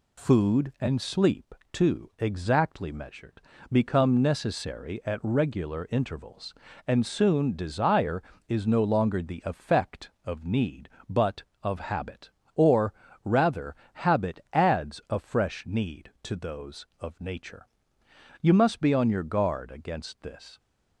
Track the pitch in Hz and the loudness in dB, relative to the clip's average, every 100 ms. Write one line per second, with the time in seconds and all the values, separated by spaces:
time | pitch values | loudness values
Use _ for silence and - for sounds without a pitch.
0 | _ - - 123 101 120 139 _ 143 135 | _ -8 4 4 6 2 -2 _ -4 -2
1 | - - 190 - - - _ - 175 - | -4 0 2 0 -10 -20 _ 0 0 0
2 | - _ 110 92 90 135 156 - 87 76 | -8 _ -4 -4 0 2 0 -4 -10 -10
3 | 67 - - - _ - - 123 120 139 | -12 -16 -20 -20 _ -20 0 0 4 2
4 | 131 123 139 143 113 - - 62 67 101 | 4 4 4 0 -4 -6 -10 -10 -10 -8
5 | - 107 110 127 156 104 76 80 90 120 | -6 -6 -2 0 0 -2 -4 -6 -2 -2
6 | 131 76 58 - - - - - - 123 | -2 -8 -14 -18 -20 -20 -20 -12 0 0
7 | 117 - 208 147 143 87 85 78 127 196 | 0 2 4 4 0 -2 -6 -2 0 2
8 | 95 90 - - _ 113 104 113 104 107 | 0 -4 -10 -20 _ -2 2 2 4 2
9 | 110 98 85 85 - 87 - 156 - - | 2 -2 -4 -8 -10 -12 0 0 0 -14
10 | - _ - 82 82 123 104 71 - - | -20 _ -10 -8 -2 0 0 -4 -20 -20
11 | - 95 104 - - _ 101 95 - 92 | -4 0 0 -2 -20 _ -6 -6 -6 -6
12 | - - - _ _ - 160 117 107 _ | -6 -14 -20 _ _ 2 4 4 2 _
13 | - - 98 120 165 98 71 - _ - | -20 -12 0 2 2 -2 -12 -16 _ -2
14 | 175 151 95 - _ 147 180 107 76 - | 2 2 0 -8 _ 2 2 2 -2 -14
15 | _ 104 - 120 92 - - 110 95 76 | _ -6 -2 -2 -2 -4 -4 -4 -4 -8
16 | - _ - 95 85 73 71 73 - _ | -18 _ -10 -8 -8 -10 -12 -16 -20 _
17 | 82 - 87 90 - - _ _ _ _ | -14 -10 -10 -10 -12 -20 _ _ _ _
18 | _ - - - 160 185 226 - 147 135 | _ -20 -20 0 4 6 6 4 2 4
19 | 120 98 80 104 98 69 65 71 82 80 | 2 0 0 0 0 -2 -10 -14 -10 -10
20 | - - 69 58 - - _ _ _ _ | -10 -14 -16 -16 -20 -20 _ _ _ _